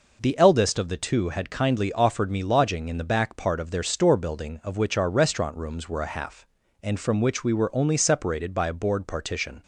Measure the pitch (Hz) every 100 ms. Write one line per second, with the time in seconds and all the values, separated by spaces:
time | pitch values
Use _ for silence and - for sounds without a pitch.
0 | _ _ 131 139 185 135 101 - 90 90
1 | - 127 87 82 95 - 135 117 98 113
2 | 117 - 98 98 92 123 123 87 80 85
3 | 82 110 110 - 98 82 82 90 - -
4 | 180 120 85 78 76 80 101 98 107 -
5 | 90 104 156 - 80 82 78 82 80 80
6 | 73 87 69 - _ _ _ _ 104 104
7 | - 107 123 - 120 110 110 127 147 156
8 | - 151 90 78 87 92 85 85 104 101
9 | 92 80 - 87 - 65